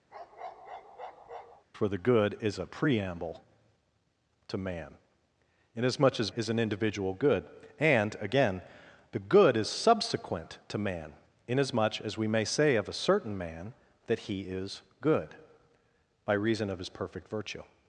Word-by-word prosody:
For 105 - -1
the 100 - -3
good 105 0 +3
is 105 -4 -2
a 90 - -6
preamble 90 - -2 1.0
to - - -6
man, 90 -4 -8 0.8
inasmuch 130 +2 +3
as 100 -4 0
is 115 -2 -3
an 115 0 0
individual 105 -3 -1
good; 95 - +2 0.3
and, 125 -9 +4
again, 125 -9 +2 0.5
the - - -4
good 130 - +7
is 105 -2 0
subsequent 225 - +1
to - - -5
man, 85 -7 -5 0.3
inasmuch 120 -4 +1
as 110 0 -6
we 110 0 -1
may 110 0 +2
say 150 +7 +3
of - - 0
a - - -5
certain 185 - +1
man 85 - -10 0.3
that 115 - 0
he 95 -4 -7
is 95 +1 -7 0.2
good, - - +1 0.9
by 105 - +1
reason 105 0 0
of 95 - -7
his 95 - -8
perfect - - -10
virtue. 110 -1 -8
110 Hz, 140 wpm, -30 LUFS, 95-120 Hz, 1.0 s, good